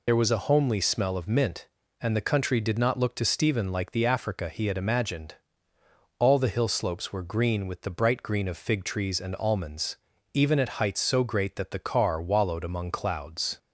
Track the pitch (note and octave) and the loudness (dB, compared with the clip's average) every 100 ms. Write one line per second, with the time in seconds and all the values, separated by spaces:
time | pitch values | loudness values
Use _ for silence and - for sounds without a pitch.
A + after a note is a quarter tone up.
0 | - A#2 A2 G#2+ - D3 C#3 G#2 - - | 4 4 4 2 4 4 4 0 0 0
1 | F#2+ F#2 F2 B2 A2+ - - _ _ _ | 0 0 0 2 2 -2 -16 _ _ _
2 | A#2 A2 - C#3+ - A#2+ G#2+ A2 B2 B2 | -2 0 0 0 2 0 0 0 0 2
3 | B2 - A#2+ - D#3 B2+ G2 F#2 F#2 A2+ | -2 0 -2 2 0 2 0 -2 -2 0
4 | A#2 B2+ - - E2+ - G#2 F#2+ G2 A#2+ | 2 2 -2 -6 -6 -2 -2 0 0 0
5 | A#2 E2 D#2 - _ _ _ _ _ _ | -2 -6 -10 -18 _ _ _ _ _ _
6 | _ _ B2 C#3 B2+ F#2+ A2+ - G2+ F2 | _ _ 4 4 2 2 0 0 -2 -4
7 | - F#2+ F2 A2 A#2+ G#2+ F#2 F2+ - F2 | -6 -6 -4 0 2 2 -2 -6 -6 2
8 | A#2 B2+ - G#2 F#2 E2+ - G#2+ - G#2+ | 2 2 -2 -2 0 -4 -2 -2 -2 -2
9 | G2 F2+ F#2 F#2 G#2+ G#2 D#2 D2+ - - | -2 -2 -4 -2 0 0 -2 -6 -8 -10
10 | _ _ _ C#3 C#3 D3 B2 - G#2+ - | _ _ _ 0 2 2 0 0 -2 0
11 | - B2+ B2 G#2 G2 - F#2+ F#2+ - B2+ | 0 0 2 0 -2 -4 -6 -6 -2 0
12 | G2+ D#2+ E2+ G#2 G2 E2 E2+ F2+ F2 - | 0 0 0 2 2 0 -4 -4 -6 -4
13 | G2+ D#2+ D2 D#2+ - - _ | -4 -4 -8 -8 -6 -8 _